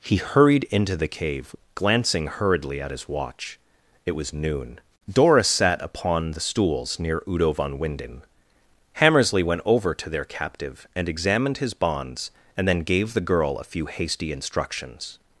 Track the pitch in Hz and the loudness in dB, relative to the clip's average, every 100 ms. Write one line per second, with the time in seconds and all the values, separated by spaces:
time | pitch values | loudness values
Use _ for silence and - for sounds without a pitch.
0 | - 98 - 139 143 143 151 104 98 90 | 2 0 2 6 6 6 2 0 2 0
1 | 78 - 80 69 62 - _ - 101 117 | -2 -2 -4 -4 -10 -20 _ -2 2 2
2 | 117 - 76 - 101 85 73 69 69 67 | 2 -2 -4 -2 2 2 0 -6 -6 -8
3 | - 71 64 - - - _ _ _ _ | -6 -6 -6 -8 -14 -14 _ _ _ _
4 | - 78 73 76 78 73 60 57 _ _ | -6 -4 -4 -4 -2 -2 -6 -16 _ _
5 | - 98 165 139 - - 92 85 - - | -16 0 4 4 4 2 2 0 -6 -6
6 | 90 82 80 80 - - 95 71 - - | -2 0 -2 -6 -4 0 2 0 -4 -6
7 | 82 80 - 85 82 73 71 69 78 71 | -2 -4 -2 2 2 2 -4 -2 -4 -4
8 | 64 62 - _ _ _ _ _ _ - | -10 -14 -20 _ _ _ _ _ _ 4
9 | 156 151 117 98 85 85 - 117 95 78 | 6 6 4 2 2 0 2 2 2 -4
10 | 80 76 69 - 78 - 73 67 - 90 | -4 -6 -6 -8 -8 -6 -10 -10 -8 -4
11 | 87 80 87 107 139 135 131 - 85 73 | -2 0 0 2 0 -2 -6 0 0 0
12 | 65 62 - _ _ - 92 87 80 90 | -6 -10 -12 _ _ -2 2 2 2 0
13 | 110 113 87 87 73 69 - 85 76 - | 2 -2 0 2 2 -2 -6 -6 -6 -4
14 | 82 - 80 71 - - 69 - 64 - | -4 -4 -4 -6 -4 -4 -4 -8 -12 -14
15 | - - _ _ | -16 -16 _ _